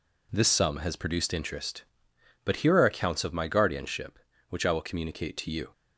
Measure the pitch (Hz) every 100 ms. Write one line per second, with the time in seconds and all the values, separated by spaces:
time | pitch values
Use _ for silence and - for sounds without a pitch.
0 | _ _ _ 95 113 - 85 71 85 80
1 | 82 82 - 82 - - - - _ _
2 | _ _ _ _ - - 151 185 120 -
3 | 92 80 87 82 80 101 101 71 65 -
4 | - _ _ _ _ 90 90 82 - 87
5 | 80 - 80 - - 78 64 _ _